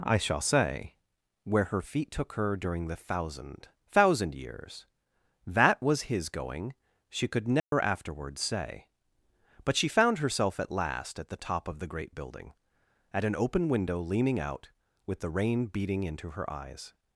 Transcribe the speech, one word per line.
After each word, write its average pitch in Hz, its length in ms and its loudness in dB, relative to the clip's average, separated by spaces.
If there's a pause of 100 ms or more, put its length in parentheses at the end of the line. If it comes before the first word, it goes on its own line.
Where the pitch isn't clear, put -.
I 110 140 4
shall 78 240 0
say 82 560 2 (460)
Where 101 220 4
her 104 160 0
feet - 300 -4
took - 220 -4
her 104 240 0
during 87 300 -2
the 80 80 -4
thousand, 73 720 -6 (180)
thousand 135 480 4
years 62 500 -14 (600)
that 113 360 4
was 143 220 2
his 90 260 -2
going 78 440 -6 (360)
she - 180 -2
could 113 200 -2
never 139 360 2
afterwards 73 580 -4
say; 65 460 -6 (800)
but 139 100 2
she - 120 2
found 220 320 4
herself 117 400 0
at - 120 -4
last 76 480 -4
at 80 100 -10
the 101 60 -6
top - 320 -4
of 76 120 -8
the 90 80 -6
great 78 280 -8
building, 64 380 -10 (600)
at 98 120 0
an 107 100 2
open 143 320 2
window, 92 320 2
leaning 107 400 2
out, 71 300 -6 (360)
with 95 140 -4
the 87 100 -2
rain 113 360 2
beating 98 380 0
into 80 280 -6
her 85 180 -6
eyes. 69 440 -10 (220)